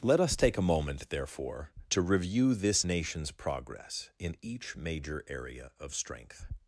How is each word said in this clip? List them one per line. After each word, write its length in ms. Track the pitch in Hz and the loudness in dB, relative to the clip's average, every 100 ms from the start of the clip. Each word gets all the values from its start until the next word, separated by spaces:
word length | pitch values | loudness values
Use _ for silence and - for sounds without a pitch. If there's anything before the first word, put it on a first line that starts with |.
Let 160 | 117 127 | 6 6
us 160 | 170 | 4
take 220 | - 123 107 | 4 4 4
a 60 | |
moment, 480 | 90 80 73 69 - | 4 4 2 -4 -4
therefore, 600 | 73 69 - 65 - 73 - - | -4 -4 -6 -6 -6 -10 -14 -2
to 100 | 98 | 0
review 540 | 90 95 90 113 131 | 4 4 4 4 4
this 320 | 113 101 101 | 4 4 4
Nation's 480 | 87 87 76 82 76 | 2 0 0 -4 -6
progress 760 | - - 69 60 - - - - _ | -4 -4 -4 -6 -14 -10 -12 -12 _
in 200 | 87 82 | -6 -6
each 360 | 113 120 - - | -10 -8 -8 -6
major 480 | 82 80 71 76 - | -4 -4 -4 -6 -6
area 460 | 69 62 62 65 _ | -8 -8 -12 -16 _
of 160 | 71 | -8
strength. 560 | - - 58 - - - - | -8 -8 -10 -14 -14 -12 -12